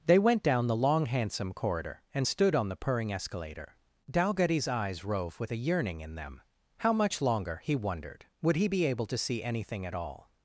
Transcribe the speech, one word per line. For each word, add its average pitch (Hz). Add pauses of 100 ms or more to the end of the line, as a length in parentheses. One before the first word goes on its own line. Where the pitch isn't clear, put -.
They 180
went 220
down 123
the 117
long 143
handsome 113
corridor 85 (100)
and 135
stood 190
on 110
the 95
purring 113
escalator. 78 (340)
Dalgetty's 175
eyes 98
rove 98
with 117
a 117
yearning 120
in 80
them 69 (380)
how 226
much 208
longer, 101
he 147
wondered, 95 (180)
would 156
he 202
be 180
able 120
to 120
see 117
anything 110
at 87
all? 82 (140)